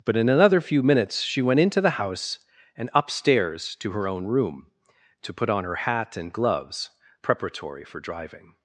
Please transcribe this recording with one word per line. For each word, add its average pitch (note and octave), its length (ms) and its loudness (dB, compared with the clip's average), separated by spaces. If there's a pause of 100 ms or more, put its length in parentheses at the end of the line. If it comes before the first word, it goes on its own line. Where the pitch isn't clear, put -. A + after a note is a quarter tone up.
But A2 140 0
in A2+ 120 4
another F3+ 320 6
few D3 220 0
minutes B2+ 380 2
she - 200 -4
went B2+ 180 4
into F#3+ 220 4
the F3+ 200 0
house F#2+ 380 -6 (360)
and A#2 180 -8
upstairs G#2 800 0
to - 160 -6
her G2 160 -4
own F#2 180 -4
room, F#2 420 -2 (540)
to - 120 -12
put A2+ 160 -2
on G2+ 140 0
her F2 120 -4
hat A#2 420 -4
and F2 160 -8
gloves F2+ 580 -2 (300)
preparatory D2+ 640 -4
for - 160 -12
driving. E2 540 -12 (100)